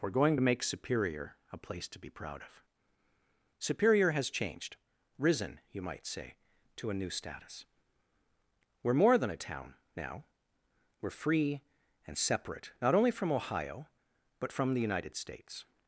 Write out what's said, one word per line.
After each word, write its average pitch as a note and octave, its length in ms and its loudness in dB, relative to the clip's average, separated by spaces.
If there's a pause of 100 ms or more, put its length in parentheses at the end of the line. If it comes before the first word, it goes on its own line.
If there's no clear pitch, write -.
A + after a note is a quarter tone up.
We're G2+ 80 -4
going C#3+ 280 4
to C3 40 2
make B2+ 220 2
Superior F2+ 720 -2 (160)
a F2+ 60 -10
place F2+ 320 -10
to - 100 -16
be D2+ 100 -14
proud D2+ 320 -10
of. - 220 -20 (960)
Superior G3 520 4
has D3 200 0
changed - 460 -6 (420)
risen, A2+ 400 0 (120)
you G2 100 -6
might F2+ 260 -6
say, C2 280 -10 (420)
to A2+ 120 -6
a G2+ 60 -2
new F#2+ 160 -2
status. - 540 -12 (1160)
We're A#2+ 100 2
more G#3+ 260 6
than B2 100 0
a E2 80 -4
town, C2+ 380 -10 (220)
now. D2+ 260 -8 (760)
We're G2+ 100 -4
free D3 520 0 (440)
and D2+ 100 -10
separate, - 540 -2 (100)
not C3 140 6
only A#3 160 6
from F3+ 220 -2
Ohio, F#2+ 560 -4 (500)
but - 140 -6
from C3 200 0
the B2 80 2
United G2 360 -2
States. - 480 -12 (220)